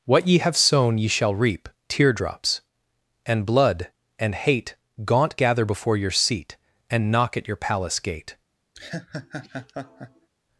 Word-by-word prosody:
What 185 - +3
ye 180 -1 +6
have 170 -1 -1
sown 125 -6 +5
ye 110 0 -1
shall 105 -1 +1
reap: 110 -5 -2 0.2
Teardrops, 135 -6 +1 0.6
and 115 -3 -1
Blood, 115 -7 +1 0.3
and 110 -2 -3
Hate, 135 -1 -1 0.3
Gaunt 125 +9 +1
gather 120 -4 +2
before 105 +1 -2
your 100 -2 -3
Seat 90 - 0 0.3
And 115 -2 -1
knock 120 0 +1
at - - -7
your 105 -1 -6
palace 95 -5 -3
gate! - - -9
115 Hz, 130 wpm, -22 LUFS, 105-125 Hz, 0.6 s, ye